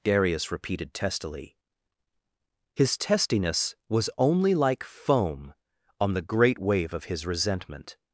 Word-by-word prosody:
Darius 95 -6 +2
repeated - - -6
testily. - - -5 1.2
His 135 -3 +3
testiness 110 - +1
was 110 -1 +1
only 180 +9 +4
like 135 -5 +1
foam 70 -1 -1 0.5
on 100 -1 +1
the 95 - -2
great 120 +8 +3
wave 95 -4 0
of 85 - -7
his 85 -3 -6
resentment. 90 +1 -4
100 Hz, 120 wpm, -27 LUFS, 85-125 Hz, 1.2 s, only